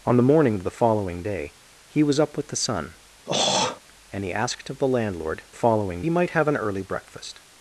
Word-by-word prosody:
On 120 - +4
the 120 - +7
morning 140 -4 +6
of 95 - -6
the - - -4
following 105 -7 0
day 95 -7 -6 0.3
he 150 - +1
was 145 0 +3
up 150 -1 +2
with 145 - -5
the - - -9
sun, - - -2 1.2
and 100 0 -6
he 90 - -5
asked 125 +9 -3
of 140 - -9
the 140 - +1
landlord 105 -11 -2
following 105 -7 0
he - - 0
might 175 +1 +2
have 155 -3 +2
an 150 -1 +2
early 105 -5 -3
breakfast. 95 - -10
115 Hz, 205 wpm, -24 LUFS, 95-145 Hz, 1.2 s, the